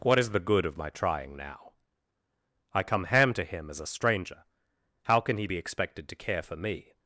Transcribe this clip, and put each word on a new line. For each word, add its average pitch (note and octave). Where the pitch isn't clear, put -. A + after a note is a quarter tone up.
What B2+
is A#2+
the G2+
good F#2+
of D#2
my D#2
trying C#2+
now? C#2
I G2
come F#2+
ham B2+
to G2+
him D#2+
as D2+
a D#2
stranger. -
How A#2
can A2+
he G#2
be F#2
expected -
to -
care F2+
for -
me F2+